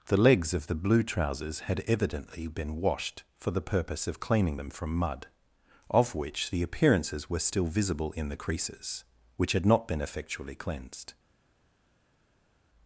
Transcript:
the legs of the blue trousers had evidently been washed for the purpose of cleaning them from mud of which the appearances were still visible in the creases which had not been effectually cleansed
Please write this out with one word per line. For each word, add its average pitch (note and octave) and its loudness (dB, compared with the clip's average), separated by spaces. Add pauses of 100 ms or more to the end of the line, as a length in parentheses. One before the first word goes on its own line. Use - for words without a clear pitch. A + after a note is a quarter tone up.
the G2+ 4
legs G2+ 6
of E2 -2
the - -2
blue G2+ 4
trousers D#2 -2
had - -2
evidently E2 -2
been D#2 -6
washed - -2 (140)
for - -2
the F2+ 0
purpose E2+ -2
of D#2+ -8
cleaning F2+ 2
them C#2+ -8
from E2 -4
mud D#2 -2 (640)
of A#2+ 4
which C#2+ -6
the F2 0
appearances E2+ 2
were E2+ 0
still - 0
visible D#2+ 0
in D2+ -4
the D2 -6
creases - -6 (320)
which F#2 0
had F#2 2
not A2 6
been D#2 -2
effectually C#2 -8
cleansed - -10 (1700)